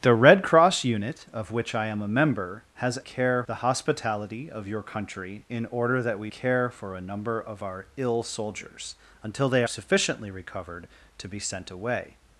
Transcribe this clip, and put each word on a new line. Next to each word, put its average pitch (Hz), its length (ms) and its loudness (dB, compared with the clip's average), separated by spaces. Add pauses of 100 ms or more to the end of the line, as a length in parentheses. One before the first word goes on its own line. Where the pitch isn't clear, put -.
The 120 120 8
Red 147 260 10
Cross - 420 6
unit 113 480 -2
of 110 200 -8
which 113 240 -2
I 110 100 0
am 107 160 -4
a 104 60 -4
member 107 560 0 (140)
has 123 240 -2
care 127 460 0
the 117 80 -6
hospitality 117 960 -2
of 107 160 -10
your 104 160 -6
country 98 680 -8
in 117 180 -4
order 120 360 0
that 113 160 -2
we 107 140 -8
care 127 420 0
for 98 300 -8
a 92 40 -10
number 104 400 -4
of 104 220 -12
our 95 240 -8 (100)
ill 117 280 0
soldiers - 720 -10 (260)
until 131 260 -2
they 123 200 4
sufficiently 120 640 0
recovered 87 560 -10 (320)
to - 80 -12
be 101 120 -10
sent 95 300 -8
away. 95 460 -6 (240)